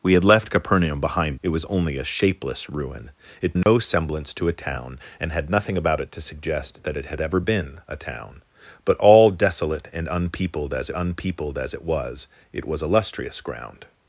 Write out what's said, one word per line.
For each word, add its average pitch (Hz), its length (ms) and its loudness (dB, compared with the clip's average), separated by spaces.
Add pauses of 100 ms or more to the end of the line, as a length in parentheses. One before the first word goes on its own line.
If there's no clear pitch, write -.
We 92 100 6
had 90 100 6
left 107 260 6
Capernaum 82 500 2
behind. 76 440 -2
It 90 60 0
was 80 160 0
only 85 320 -2
a 65 80 -6
shapeless - 640 -2
ruin. 67 420 -8 (300)
It 90 160 -2
no 107 200 6
semblance 78 580 -2
to 85 120 -2
a 82 60 2
town, 65 460 -8 (200)
and 78 140 -4
had 76 160 -4
nothing 101 280 0
about 80 220 0
it 67 140 -8
to - 80 -10
suggest 76 640 -6
that 76 100 -4
it 71 120 -8
had 78 120 -10
ever 82 220 -2
been 87 480 -4
a - 80 -8
town. 57 480 -12 (420)
But 92 120 4
all 107 340 10
desolate 85 600 -2
and 82 160 -4
unpeopled 82 680 -2
as 65 160 -4
unpeopled 82 680 -4
as 65 160 -6
it - 80 -12
was, 69 440 -4 (260)
it - 120 -8
was 78 160 -4
illustrious 90 600 0
ground. 58 440 -12 (240)